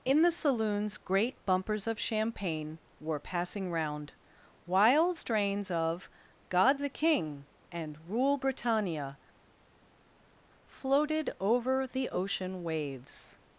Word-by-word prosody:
In 280 +5 +5
the 345 - +6
saloons 215 -9 0
great 205 +7 0
bumpers 195 +2 +1
of 225 -1 -2
champagne 180 -8 -1 0.2
were 155 -1 -3
passing 180 +4 -3
round, 150 -3 -3 0.5
while 240 - +5
strains 205 - -1
of 165 +1 -1 0.4
"God 265 +11 +4
the 285 0 -3
King" 155 - 0 0.2
and 160 -2 -7
"Rule 260 +8 +2
Britannia" 215 - -1 1.5
floated 300 +3 +1
over 250 +6 +2
the 260 0 -2
ocean 185 -1 -2
waves. 145 -5 -5
200 Hz, 105 wpm, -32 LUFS, 165-260 Hz, 1.5 s, the